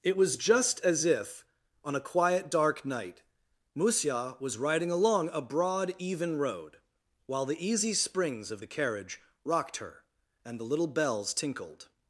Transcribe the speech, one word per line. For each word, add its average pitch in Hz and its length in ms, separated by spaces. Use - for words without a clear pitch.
It 190 140
was 185 180
just 247 440
as 165 260
if, 127 400
on 143 120
a 135 60
quiet, 175 500
dark 156 360
night, 113 360
Musya 139 640
was 131 180
riding 160 320
along 180 400
a 160 120
broad, 180 560
even 170 400
road, 95 400
while 135 180
the 160 200
easy 220 280
springs 143 580
of 107 140
the 107 80
carriage 107 540
rocked 160 340
her - 260
and 120 160
the 113 40
little 151 240
bells 123 460
tinkled. 117 540